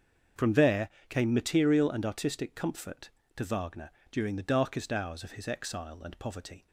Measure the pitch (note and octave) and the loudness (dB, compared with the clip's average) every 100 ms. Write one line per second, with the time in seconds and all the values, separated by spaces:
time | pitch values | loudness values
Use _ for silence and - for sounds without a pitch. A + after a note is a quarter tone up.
0 | _ _ _ - A#2+ A2 D3 G2+ A2 - | _ _ _ 0 4 6 6 4 -2 -8
1 | _ B2+ A#2 A#2 - E3 D3+ D3+ D3 A#2 | _ 0 4 2 4 4 6 6 4 0
2 | G#2+ - C#3+ - - - E3 - - - | -2 -2 -4 -4 -8 -4 -4 -4 -12 -14
3 | - _ _ - G2+ G#2+ F2 F2 D2+ _ | -18 _ _ -10 -4 -2 -4 -10 -16 _
4 | _ - G#2+ G2 F#2 C3 C3 B2 - A2 | _ -2 -2 -2 0 2 2 -2 -4 -4
5 | F2+ E2 F#2+ - - - - F#2 D#2+ E2 | -4 -10 -12 -10 -8 -8 -8 -8 -10 -12
6 | E2+ - A2+ F#2 - F2+ _ | -12 -8 -10 -10 -14 -18 _